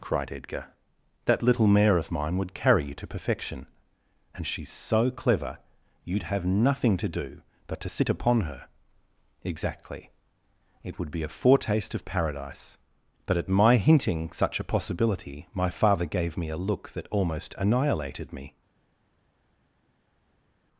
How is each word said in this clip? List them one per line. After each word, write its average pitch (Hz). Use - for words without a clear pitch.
cried 71
Edgar.' 69
That 117
little 117
mare 104
of 80
mine 76
would 92
carry 101
you 71
to -
perfection; -
and 85
she's -
so 113
clever 82
you'd 90
have 92
nothing 104
to 101
do 76
but -
to 92
sit 127
upon 120
her.'' 78
Exactly. -
It 92
would 80
be 82
a 76
foretaste 113
of 98
paradise. 71
But 92
at 85
my 104
hinting 95
such -
a -
possibility 90
my 92
father 98
gave 85
me 85
a 78
look 95
that -
almost 85
annihilated 98
me.' 69